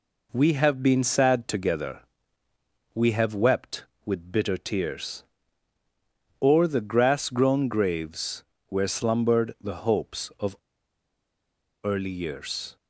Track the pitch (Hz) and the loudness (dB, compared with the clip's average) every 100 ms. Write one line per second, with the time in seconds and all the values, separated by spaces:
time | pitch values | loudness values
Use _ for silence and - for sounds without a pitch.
0 | _ _ _ 120 156 143 151 131 131 127 | _ _ _ 2 2 4 2 4 2 4
1 | 127 - 131 127 117 104 90 80 71 64 | 2 2 4 4 -2 -2 -2 -2 -4 -10
2 | _ _ _ _ _ _ _ _ _ 113 | _ _ _ _ _ _ _ _ _ 0
3 | 117 110 110 104 117 123 - - - _ | 0 2 0 2 2 2 -4 -14 -16 _
4 | - 92 85 104 107 92 - 101 82 69 | -4 -4 -2 -2 0 -4 -4 -4 -4 -6
5 | - - _ _ _ _ _ _ _ _ | -12 -14 _ _ _ _ _ _ _ _
6 | _ _ _ _ 139 156 170 139 104 113 | _ _ _ _ 4 4 4 0 0 2
7 | 127 143 - 123 135 139 135 107 95 85 | 2 0 -2 0 2 2 0 0 0 -2
8 | 80 80 - - _ _ _ 95 98 - | -6 -8 -10 -10 _ _ _ -4 -2 -2
9 | 117 113 117 117 113 - 101 90 117 101 | -2 0 2 2 0 -6 -10 -4 0 0
10 | 76 - - _ 104 98 _ _ _ _ | 0 -12 -14 _ -6 -6 _ _ _ _
11 | _ _ _ _ _ _ _ _ 104 98 | _ _ _ _ _ _ _ _ -4 -4
12 | 95 90 82 69 - - - _ | -4 -6 -8 -8 -10 -10 -12 _